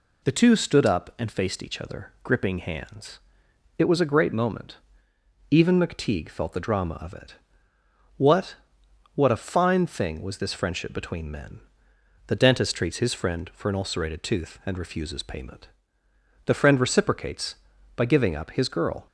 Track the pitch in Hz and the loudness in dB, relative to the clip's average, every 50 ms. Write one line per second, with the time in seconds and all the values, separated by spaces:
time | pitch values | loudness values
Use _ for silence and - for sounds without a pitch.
0 | _ _ _ _ _ 143 - - 233 240 226 - - - - 143 139 107 90 90 | _ _ _ _ _ -4 2 6 6 6 6 6 2 4 4 4 6 6 2 0
1 | - - _ - 117 107 - - 95 90 - - - - - - - - - - | -2 -8 _ -8 -8 -6 -2 -2 -2 -2 -4 -8 -10 -10 -10 -10 -10 -10 -10 -12
2 | - - _ _ _ - 127 - - 98 92 87 - 92 82 71 - - - 104 | -14 -16 _ _ _ 0 0 2 2 -2 -2 -2 -4 -6 -8 -8 -10 -14 -18 -18
3 | - - - - _ _ _ _ _ _ _ _ _ _ _ - 160 160 175 160 | -18 -18 -20 -20 _ _ _ _ _ _ _ _ _ _ _ 0 2 2 4 2
4 | 180 143 139 151 170 165 - 110 117 113 92 - - - - _ _ _ _ _ | 2 2 2 2 2 2 0 -2 -2 -2 -4 -6 -12 -16 -20 _ _ _ _ _
5 | _ _ _ _ _ _ _ _ _ _ 143 165 165 180 185 180 175 170 - - | _ _ _ _ _ _ _ _ _ _ 6 6 6 6 4 4 2 0 -4 -8
6 | - - 107 85 73 - - - - 82 - 90 85 - 107 98 92 82 76 - | -4 -2 -2 -4 -4 -8 -6 -6 -6 -4 -4 -6 -2 0 0 0 0 -4 -6 -8
7 | 80 82 - - - - - _ _ _ _ _ _ _ _ _ _ _ _ _ | -12 -12 -14 -16 -18 -20 -20 _ _ _ _ _ _ _ _ _ _ _ _ _
8 | _ _ _ - 135 139 165 190 190 - - _ _ _ _ _ _ _ _ _ | _ _ _ 2 6 6 6 4 2 -6 -18 _ _ _ _ _ _ _ _ _
9 | _ _ _ - 143 123 117 - - - - 180 180 180 185 185 180 - - - | _ _ _ 2 4 4 2 0 -2 -2 2 2 4 4 4 2 0 0 -2 -4
10 | 107 82 78 85 98 95 95 - - - - - - 92 92 - - - - - | -4 -2 -2 -6 -8 -8 -6 -6 -6 -6 -4 -4 -4 -4 -4 -6 -8 -8 -8 -10
11 | - - 95 85 80 76 76 73 - - - - - _ _ _ _ _ _ _ | -8 -8 -8 -8 -8 -8 -10 -10 -12 -14 -16 -18 -20 _ _ _ _ _ _ _
12 | _ _ _ _ _ - 117 101 127 131 127 - 110 - - - - 85 - - | _ _ _ _ _ -4 0 4 4 4 6 4 0 -2 -2 -4 -4 -4 -2 -2
13 | 117 120 - - - 92 85 85 85 87 _ - - 107 98 95 95 - - 92 | -2 -2 -2 -2 -4 -2 -2 -4 -8 -10 _ -6 -4 -2 -2 -2 -4 -4 -4 -4
14 | 82 78 78 78 - - 113 92 80 - - - _ 98 92 90 85 - - 85 | -4 -4 -6 -8 -4 -4 -4 -4 -4 -8 -14 -10 _ -6 -6 -6 -8 -8 -6 -8
15 | 78 76 - - - - - 76 67 - - - - - _ _ _ _ _ _ | -6 -6 -8 -12 -12 -10 -12 -12 -12 -14 -16 -18 -20 -20 _ _ _ _ _ _
16 | _ _ _ _ _ _ _ _ _ - 127 - - 143 143 127 127 - - - | _ _ _ _ _ _ _ _ _ 0 0 4 6 6 6 6 2 2 2 2
17 | - - 107 - - 65 - - - - - _ _ _ _ _ - _ _ - | 2 2 -2 -2 -6 -10 -8 -8 -10 -10 -10 _ _ _ _ _ -20 _ _ -4
18 | 120 120 156 143 120 92 76 73 80 - - - 131 - - 165 165 - - - | 2 2 4 4 4 2 0 -2 -8 -6 -2 -2 -2 -2 -2 -2 -2 -2 -4 -6
19 | - _ | -12 _